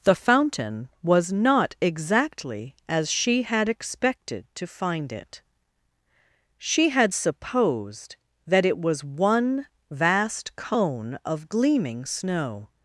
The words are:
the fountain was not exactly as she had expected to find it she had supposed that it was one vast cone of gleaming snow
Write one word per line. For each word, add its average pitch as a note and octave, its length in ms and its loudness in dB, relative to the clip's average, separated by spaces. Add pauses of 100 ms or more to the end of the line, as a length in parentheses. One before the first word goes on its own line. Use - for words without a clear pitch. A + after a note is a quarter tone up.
the F#3+ 120 6
fountain C3 720 0 (140)
was F3 280 4
not A3+ 480 2
exactly D#3 960 -2 (140)
as D#3+ 220 0
she B3 320 0
had A3 260 0
expected - 760 -4 (100)
to - 100 -8
find E3 480 -6
it - 280 -14 (1160)
she - 320 0
had B3 260 2
supposed C3+ 1040 -2 (300)
that F#3 200 4
it F#3 120 2
was D#3+ 260 0
one A3+ 640 0 (240)
vast F3+ 640 0
cone C3+ 680 -2
of D#3 240 -6
gleaming G#3+ 560 0
snow C3 640 -4 (160)